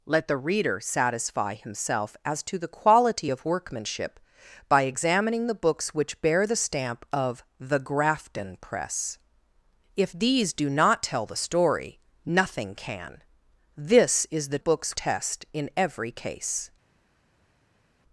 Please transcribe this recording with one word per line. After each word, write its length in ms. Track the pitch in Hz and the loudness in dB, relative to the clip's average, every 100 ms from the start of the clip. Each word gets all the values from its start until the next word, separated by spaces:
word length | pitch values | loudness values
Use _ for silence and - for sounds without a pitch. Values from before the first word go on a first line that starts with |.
Let 220 | - 160 156 | 0 -2 0
the 100 | 143 | -4
reader 420 | 143 208 156 98 | 0 0 0 -2
satisfy 720 | - 151 123 117 - - 104 | -4 0 0 0 -4 -4 -4
himself 640 | 107 117 104 - 117 107 - | -6 -10 -8 -4 -2 -4 -6
as 160 | 143 151 | -6 -6
to 140 | - 185 | -6 -8
the 100 | 170 | -8
quality 640 | - 214 226 240 208 147 | 2 6 8 6 0 -2
of 140 | 131 | -2
workmanship 720 | 160 180 - 123 104 - 87 - _ _ - - - | 0 -2 -4 -8 -8 -6 -6 -8 _ _ -20 -20 4
by 140 | 139 | 4
examining 640 | 135 131 165 180 220 226 233 | 4 0 2 2 2 0 -2
the 80 | |
books 400 | 214 165 151 - | 2 2 2 -4
which 280 | 151 147 - | -2 -2 0
bear 240 | 160 170 208 | 2 2 2
the 100 | 226 | 0
stamp 480 | - 143 127 120 - | -2 -2 -4 -6 -4
of 320 | 143 131 120 _ _ | -2 0 -4 _ _
The 220 | 131 147 | -2 -2
Grafton 760 | 131 143 151 151 - - 98 90 | 0 2 2 0 -6 -10 -10 -12
Press. 580 | - 98 69 - - - _ _ _ _ _ _ _ - | -8 -6 -6 -6 -8 -12 _ _ _ _ _ _ _ -2
If 160 | 185 | -2
these 420 | 170 233 262 190 | 0 2 2 0
do 160 | - 147 | 0 0
not 320 | 139 180 226 | 4 4 2
tell 240 | - 131 104 | -2 -4 -4
the 100 | 85 | -6
story, 640 | - 170 170 95 67 - _ _ | -2 2 2 2 -4 -16 _ _
nothing 500 | - 175 185 - 101 | 0 0 0 -4 -8
can. 480 | 101 - 101 82 - _ _ _ _ _ - | -10 -10 -10 -12 -18 _ _ _ _ _ -16
This 500 | 147 233 160 - - | 6 6 6 0 -2
is 180 | 160 139 | -4 -4
the 100 | 143 | -2
books 400 | - 156 - | 2 0 0
test 520 | - 156 101 - - - | -4 -2 -2 -4 -8 -8
in 160 | 151 143 | -8 -4
every 360 | - 180 - 113 | -2 -2 -2 -8
case. 600 | - - - - - - _ _ _ _ _ _ _ _ _ _ _ _ _ _ | -6 -10 -8 -6 -6 -8 _ _ _ _ _ _ _ _ _ _ _ _ _ _